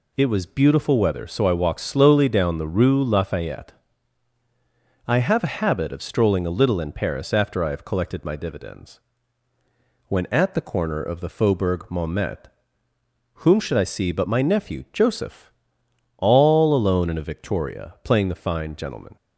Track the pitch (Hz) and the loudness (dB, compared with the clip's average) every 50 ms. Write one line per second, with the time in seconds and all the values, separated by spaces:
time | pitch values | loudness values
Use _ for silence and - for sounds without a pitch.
0 | _ _ _ - 139 127 110 98 87 - _ 135 135 147 147 151 - - 139 117 | _ _ _ -2 0 0 0 -2 -2 -4 _ 2 4 4 4 2 2 2 0 2
1 | 101 82 67 60 57 - - - 107 92 87 85 87 85 80 - - - - 139 | 2 0 -2 -4 -10 -12 -4 0 0 0 2 2 0 -2 -2 -4 -10 -6 2 4
2 | 135 147 147 143 143 127 107 101 90 87 85 78 78 78 82 104 123 131 135 135 | 6 6 6 6 4 2 2 2 2 2 0 -2 -4 -2 2 4 4 4 4 2
3 | 139 123 107 98 98 - - 90 85 80 69 - - - _ _ _ _ _ _ | 0 2 2 2 2 0 -4 -4 -4 -4 -8 -10 -12 -20 _ _ _ _ _ _
4 | _ _ _ _ _ _ _ _ _ _ _ _ _ _ _ _ _ _ _ _ | _ _ _ _ _ _ _ _ _ _ _ _ _ _ _ _ _ _ _ _
5 | _ - 120 123 120 139 214 233 - 143 - - 220 208 139 92 80 71 69 69 | _ 0 0 0 2 2 0 0 0 -4 -6 -4 -2 -2 0 0 -2 -4 -6 -10
6 | - - - 135 113 107 98 92 90 85 85 104 135 127 107 87 78 76 - - | -12 -6 0 2 4 4 4 2 0 -2 2 2 2 2 2 -2 -2 -6 -6 -4
7 | 104 87 69 65 - - - 107 101 - - 95 85 76 71 71 - - 107 92 | -4 -4 -4 -6 -4 -2 0 0 0 0 -2 -4 -2 -2 -4 -6 -6 -4 -4 -4
8 | 87 - - 82 - 80 78 73 82 82 73 - - 50 50 50 - - - _ | -2 -4 -6 -8 -6 -8 -8 -6 -8 -10 -10 -10 -16 -16 -16 -18 -20 -20 -20 _
9 | _ _ _ _ _ _ _ _ _ _ _ _ _ _ _ _ _ _ _ _ | _ _ _ _ _ _ _ _ _ _ _ _ _ _ _ _ _ _ _ _
10 | _ _ 98 92 90 - 104 135 180 190 - 165 - - - 98 82 80 78 76 | _ _ -4 -4 -2 -2 0 -2 -2 0 -2 -8 -8 -4 -4 -4 -2 -2 -4 -6
11 | - - 87 85 90 - - - 110 101 95 90 98 90 90 85 - - 90 87 | -6 -6 -8 -8 -8 -12 -4 0 2 2 2 2 0 -2 -2 -4 -6 -8 -6 -4
12 | 85 80 82 101 95 62 55 - - - _ _ _ _ _ _ _ _ _ _ | -4 -2 -4 -4 -4 -4 -8 -12 -18 -20 _ _ _ _ _ _ _ _ _ _
13 | _ _ _ _ _ _ _ - - 160 190 220 - - 143 110 92 - - - | _ _ _ _ _ _ _ 0 2 4 4 4 2 0 0 0 0 -2 -2 -4
14 | 98 90 82 - 92 90 110 123 135 156 202 214 - - - 65 65 _ - - | -4 -2 -2 -2 -2 -2 0 0 0 0 0 -2 -2 -6 -12 -12 -12 _ 0 0
15 | 214 247 - - - - - - _ _ _ _ _ _ _ _ _ _ _ _ | 2 2 2 -4 -10 -12 -12 -20 _ _ _ _ _ _ _ _ _ _ _ _
16 | _ _ _ _ - 104 120 131 147 151 156 160 160 156 147 131 107 98 92 90 | _ _ _ _ 2 4 6 6 6 6 4 4 4 4 2 2 2 2 2 2
17 | 87 85 82 80 73 80 76 _ - - 104 87 76 65 - 50 50 82 - _ | 0 0 -4 -6 -6 -8 -10 _ -6 -4 -4 -4 -4 -6 -8 -12 -14 -16 -18 _
18 | _ - 123 104 98 92 87 - _ 95 85 80 80 78 76 - - 71 60 52 | _ 0 2 2 2 0 -4 -6 _ -6 -4 -4 -6 -8 -8 -10 -10 -10 -10 -12
19 | 50 - - _ _ _ _ | -16 -20 -20 _ _ _ _